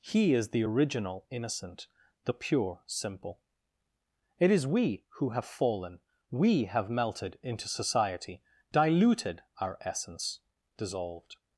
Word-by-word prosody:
He 215 -7 +4
is 115 -4 +2
the 115 -1 +1
original 110 -5 0
innocent, 115 -7 -6 0.4
the - - 0
pure - - -1
simple. 95 -3 -6 1.0
It 175 - +7
is 195 -9 +5
we 230 - +1
who 135 -4 -1
have 120 0 -3
fallen; 90 -8 -2 0.3
we 185 - +4
have 100 +1 -1
melted 115 -4 -2
into 120 -4 -6
Society, - - 0 0.3
diluted 170 +10 +4 0.2
our - - -4
essence, - - -4 0.4
dissolved. 90 -5 -7
115 Hz, 120 wpm, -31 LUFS, 100-150 Hz, 1.0 s, It